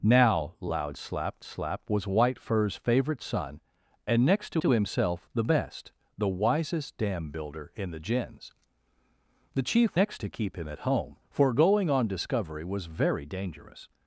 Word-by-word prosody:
"Now, 110 -8 +6
Loud 75 -1 -3
Slap - - -5
Slap - - -6
was 105 -2 0
White 120 +6 +3
Fur's 105 -3 0
favorite 130 +4 +1
son, 75 +2 -4 0.5
and 115 +1 +4
next 200 +7 +3
to 160 - 0
to 155 - +3
himself 95 -6 +1
the 115 - +2
best, 115 - 0 0.3
the 105 0 0
wisest 150 - 0
dam 90 -9 -3
builder 80 +1 -8
in 95 -4 -5
the 80 -1 -9
gens. 115 +9 -4 1.0
The 135 - +1
chief 225 - +3
next 195 +4 +2
to 100 -4 -5
keep 105 -5 -5
him 85 -3 -6
at 75 - -9
home, - - -1
for 140 -2 +4
going 180 - +5
on 130 -5 +3
discovery 90 - -3
was 95 0 -4
very 80 -3 0
dangerous. 90 -3 -9
105 Hz, 160 wpm, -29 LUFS, 85-130 Hz, 1.0 s, Now